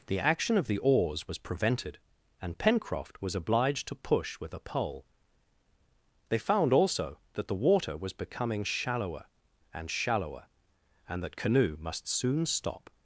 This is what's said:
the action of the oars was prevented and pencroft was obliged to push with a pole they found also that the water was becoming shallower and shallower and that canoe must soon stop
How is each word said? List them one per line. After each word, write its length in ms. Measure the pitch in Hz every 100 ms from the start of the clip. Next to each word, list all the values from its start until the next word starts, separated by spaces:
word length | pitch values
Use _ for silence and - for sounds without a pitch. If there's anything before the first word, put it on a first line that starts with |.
| -
the 120 | 95
action 380 | 139 160 - 220
of 100 | 113
the 100 | 101
oars 480 | 139 131 85 76 -
was 100 | -
prevented 600 | - 87 107 123 90 - _ _ _ _
and 160 | 90 82
pencroft 640 | 208 233 - 73 - -
was 140 | 95
obliged 520 | 90 82 113 131 143 -
to 80 |
push 440 | - - 117 - -
with 140 | 82
a 60 | -
pole 460 | - 143 87 67 _ _ _ _ _ _ _ _ _ _ _ _ _
they 80 | 113
found 360 | - 208 147
also 440 | 135 190 - 76 71 _
that 140 | - -
the 80 |
water 420 | 95 131 196 - 76
was 160 | 95
becoming 500 | - 92 - 120 107
shallower 600 | 101 - - 123 95 73 - _ _ _ _
and 160 | 80 80
shallower 560 | - - 113 80 67 - _ _ _ _ _ -
and 140 | 90
that 120 | 87
canoe 420 | - 104 127 98 78
must 280 | 80 - -
soon 380 | - 127 147
stop 440 | 165 - - - - _